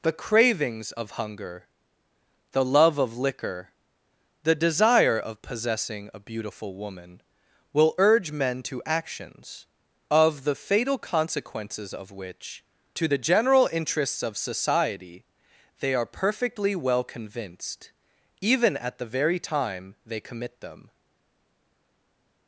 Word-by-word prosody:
The 160 -1 +2
cravings 160 - +3
of 115 -3 -8
hunger, 100 -5 -8 0.9
the 135 -1 +2
love 145 +4 +6
of 125 -4 -1
liquor, 110 -9 -4 0.7
the 160 +1 +3
desire 170 - +5
of 110 -1 -9
possessing 110 -3 -4
a - - -14
beautiful 105 -2 -9
woman, 90 -3 -12 0.5
will 155 +2 +4
urge 200 -3 +5
men 130 -4 -2
to 125 -1 -6
actions, 160 0 -6 0.4
of 155 -2 +4
the 145 -1 +1
fatal 245 - +1
consequences 110 - -4
of 95 +1 -11
which, 95 -2 -11 0.3
to 160 - 0
the 140 -2 +2
general 235 - +5
interests 155 -5 -1
of 110 - -4
society, 90 0 -1 0.6
they 135 -1 0
are 120 -2 0
perfectly 205 0 -1
well 130 -7 +1
convinced, 110 -6 -10 0.5
even 235 -1 +4
at 125 0 -7
the 125 - -6
very 145 +9 0
time 100 - -4
they 110 -1 -6
commit 120 +1 -10
them. - - -15
130 Hz, 120 wpm, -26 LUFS, 110-160 Hz, 0.9 s, love